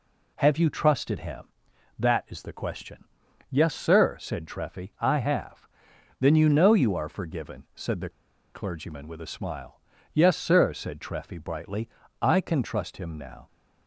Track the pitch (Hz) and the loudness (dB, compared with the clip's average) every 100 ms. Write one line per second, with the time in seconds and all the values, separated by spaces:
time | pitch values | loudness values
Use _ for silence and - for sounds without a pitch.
0 | _ _ _ - 147 147 165 - 151 139 | _ _ _ 2 2 4 0 4 2 2
1 | - 101 82 62 - _ _ _ _ - | -2 -4 -4 -10 -14 _ _ _ _ -2
2 | 120 117 - 85 - - 92 - - - | 2 2 -2 -12 -12 -6 -6 -8 -14 -18
3 | _ _ _ _ _ 131 160 - - 196 | _ _ _ _ _ 2 2 0 4 4
4 | 131 65 - 117 80 - 78 - 95 _ | 4 0 -6 -6 -6 -8 -6 -6 -12 _
5 | 120 147 120 131 - - _ _ _ _ | 0 0 0 -2 -4 -18 _ _ _ _
6 | _ _ 131 156 156 147 190 220 117 85 | _ _ 4 6 6 6 6 6 4 0
7 | 78 - 87 85 76 67 - - - 101 | -4 -6 -6 -6 -8 -12 -16 -8 -4 -4
8 | 85 _ _ _ _ - 101 82 - 76 | -4 _ _ _ _ -8 -6 -6 -8 -10
9 | 73 80 80 - 95 73 65 _ _ _ | -10 -10 -10 -8 -6 -6 -10 _ _ _
10 | _ 147 175 - - 175 120 90 90 73 | _ 4 4 2 2 4 4 0 -8 -8
11 | - 78 - 90 80 80 - 101 113 _ | -8 -8 -8 -10 -6 -8 -6 -6 -6 _
12 | _ _ 117 175 - 156 123 110 87 - | _ _ 0 0 0 -2 0 -4 -6 -8
13 | 85 78 65 58 - _ _ _ | -8 -8 -10 -14 -20 _ _ _